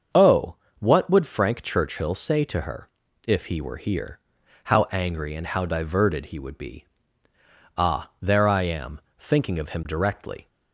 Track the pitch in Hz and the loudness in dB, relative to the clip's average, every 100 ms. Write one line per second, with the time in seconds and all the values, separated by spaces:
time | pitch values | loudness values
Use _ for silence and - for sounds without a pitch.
0 | _ 170 196 90 - - _ _ 104 170 | _ 6 8 6 0 -14 _ _ 4 4
1 | - 190 156 - 101 120 - 92 78 - | 6 2 2 0 0 0 -2 -2 -2 -4
2 | 78 90 - 151 147 87 76 58 - _ | -4 -2 0 0 0 -4 -6 -10 -14 _
3 | _ _ - 95 - 80 67 64 - 87 | _ _ -2 -2 -2 -6 -6 -6 -4 -4
4 | 52 - _ _ _ _ - 110 - 95 | -4 -14 _ _ _ _ 2 2 2 -2
5 | 90 80 76 78 82 95 90 82 82 92 | -2 -4 -6 -8 -6 -4 -2 -4 -2 2
6 | 104 78 - 78 67 69 67 - _ _ | 2 0 -8 -12 -12 -12 -12 -12 _ _
7 | _ _ _ _ _ _ _ - 87 73 | _ _ _ _ _ _ _ 0 0 0
8 | - _ 92 104 104 98 90 80 62 76 | -6 _ 0 4 4 2 0 -4 -8 -14
9 | _ _ - 147 131 85 76 82 80 80 | _ _ -2 0 0 -4 -4 -8 -6 -2
10 | 98 - - - _ _ _ | -2 -2 -12 -14 _ _ _